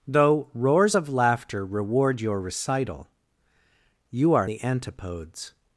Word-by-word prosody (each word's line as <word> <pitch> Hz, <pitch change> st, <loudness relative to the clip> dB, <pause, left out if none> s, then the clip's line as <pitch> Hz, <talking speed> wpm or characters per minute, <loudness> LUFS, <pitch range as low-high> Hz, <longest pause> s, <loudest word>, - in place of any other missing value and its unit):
Though 145 Hz, +1 st, +3 dB
roars 150 Hz, -, +3 dB
of 185 Hz, -8 st, +1 dB
laughter 120 Hz, -6 st, 0 dB
reward 115 Hz, +6 st, -1 dB
your 105 Hz, -3 st, -3 dB
recital, 90 Hz, -, -5 dB, 1.0 s
you 150 Hz, +7 st, +2 dB
are 150 Hz, -, +3 dB
the 110 Hz, +1 st, -8 dB
antipodes. 95 Hz, -10 st, -8 dB
125 Hz, 115 wpm, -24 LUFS, 100-140 Hz, 1.0 s, Though